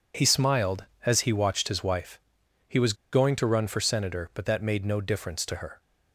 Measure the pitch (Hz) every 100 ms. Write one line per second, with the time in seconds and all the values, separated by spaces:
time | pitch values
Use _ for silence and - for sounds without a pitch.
0 | _ - 139 - 135 135 95 95 - _
1 | - 117 - 104 101 - - 98 95 90
2 | - - _ _ _ _ _ 131 120 107
3 | _ 131 135 135 120 113 107 107 - 110
4 | 98 90 85 - 98 107 107 104 101 104
5 | 98 104 92 82 - - - - _ _
6 | _